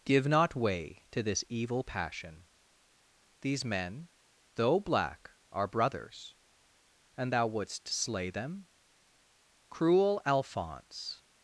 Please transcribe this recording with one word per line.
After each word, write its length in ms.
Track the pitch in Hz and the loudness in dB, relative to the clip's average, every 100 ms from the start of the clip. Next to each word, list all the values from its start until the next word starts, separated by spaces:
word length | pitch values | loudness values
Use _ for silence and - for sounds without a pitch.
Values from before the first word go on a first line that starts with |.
Give 220 | - 135 139 | 6 4 6
not 280 | 151 170 | 4 4
way 480 | 131 113 90 78 - _ | 2 0 0 -4 -12 _
to 100 | 131 | -2
this 220 | 107 95 - | 0 -2 -2
evil 340 | 117 120 123 | -4 -2 -2
passion! 640 | - 98 82 - 85 80 - _ _ _ _ _ _ _ _ _ | -2 -4 -4 -6 -14 -16 -20 _ _ _ _ _ _ _ _ _
These 240 | 135 135 | -4 -2
men, 420 | 123 98 90 117 170 _ _ _ _ | -2 -2 -2 -8 -14 _ _ _ _
though 260 | - 117 180 | 0 4 4
black, 500 | 190 123 78 - - _ _ | 2 0 0 -6 -20 _ _
are 140 | - 101 | -4 -2
brothers! 680 | 113 127 - - - - _ _ _ _ _ _ _ _ - | 2 0 0 -12 -16 -18 _ _ _ _ _ _ _ _ -6
And 160 | 127 | 0
thou 140 | 123 117 | 2 2
wouldst 420 | 107 95 - - | 0 -4 -8 -6
slay 420 | - - 101 92 | -4 -2 -2 -2
them? 360 | 101 127 196 190 _ _ _ _ _ _ _ _ _ _ | -4 -6 -10 -14 _ _ _ _ _ _ _ _ _ _
Cruel 540 | - 165 185 196 202 | 0 6 6 6 2
Alphonse! 1000 | 143 139 - 110 82 69 _ - - - _ _ | 2 2 0 -6 -6 -10 _ -12 -12 -14 _ _